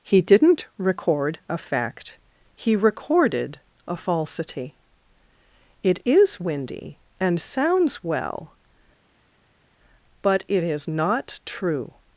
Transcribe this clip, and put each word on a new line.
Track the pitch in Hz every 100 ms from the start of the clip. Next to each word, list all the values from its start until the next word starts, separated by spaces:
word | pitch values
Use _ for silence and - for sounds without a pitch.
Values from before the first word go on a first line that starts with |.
He | - 196
didn't | 180 208 320 330 - -
record | 190 185 - 147 143 165 -
a | 165
fact, | - 131 117 - - - _ _ _
he | _ 226
recorded | 214 214 214 - 339 262 127 123 147 _ _ -
a |
falsity. | 170 - 170 156 - 156 - 131 _ _ _ _ _ _ _ _ _ _ _
It | 190 180
is | - 320 403 -
windy, | 180 143 131 - - 147 _ _
and | 185 175
sounds | - 262 302 370 339 -
well, | 165 143 78 - 156 _ _ _ _ _ _ _ _ _ _ _ _ _ _ _ _ _
but | 202 190 -
it | 190
is | 170 151 -
not | 156 165 247 - -
true. | - - 180 147 110 - _